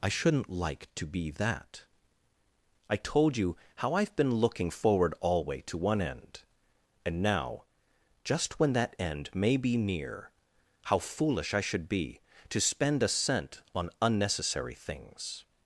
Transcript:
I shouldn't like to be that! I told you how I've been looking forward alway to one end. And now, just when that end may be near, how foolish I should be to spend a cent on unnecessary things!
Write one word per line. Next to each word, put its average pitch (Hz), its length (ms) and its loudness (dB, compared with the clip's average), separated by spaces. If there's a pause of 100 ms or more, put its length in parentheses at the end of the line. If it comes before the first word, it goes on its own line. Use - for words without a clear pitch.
I 95 80 2
shouldn't 147 400 2
like 85 460 -4
to - 100 -6
be 80 260 -4
that! - 520 -4 (1040)
I 107 60 2
told 147 420 2
you 90 180 0 (220)
how 123 160 -2
I've 202 220 -2
been 135 200 2
looking 110 360 2
forward 90 500 4
alway 76 400 0
to - 160 -8
one 101 240 0
end. 65 400 -8 (640)
And 87 160 -2
now, 82 420 -2 (600)
just - 360 -2
when 147 140 4
that 117 260 0
end 76 340 -4
may 110 240 2
be 123 200 0
near, 98 540 -4 (540)
how 101 140 4
foolish 139 540 -2
I 104 80 2
should 92 260 -4
be 78 340 -2 (280)
to - 100 -2
spend 143 440 2
a 104 40 2
cent - 540 -2 (120)
on 90 160 -4 (120)
unnecessary 113 760 0
things! - 680 -12 (200)